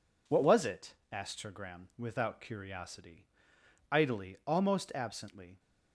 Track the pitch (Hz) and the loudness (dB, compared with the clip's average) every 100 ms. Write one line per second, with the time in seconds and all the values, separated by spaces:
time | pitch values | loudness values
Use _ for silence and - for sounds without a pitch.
0 | _ _ _ 143 143 220 127 87 - - | _ _ _ 4 8 6 6 -6 -12 -20
1 | _ 107 98 - 107 92 95 87 92 - | _ -8 -8 -8 -10 -10 -10 -10 -16 -8
2 | 117 120 113 - - 110 95 95 87 - | -4 0 -2 -2 -10 -8 -6 -8 -10 -12
3 | 87 82 _ _ _ _ - _ _ 147 | -18 -20 _ _ _ _ -20 _ _ 4
4 | 151 107 95 95 - 165 196 196 - 143 | 4 0 -6 -10 0 2 4 2 -2 -4
5 | 117 - 104 101 87 95 _ _ _ | -4 -6 -12 -14 -18 -20 _ _ _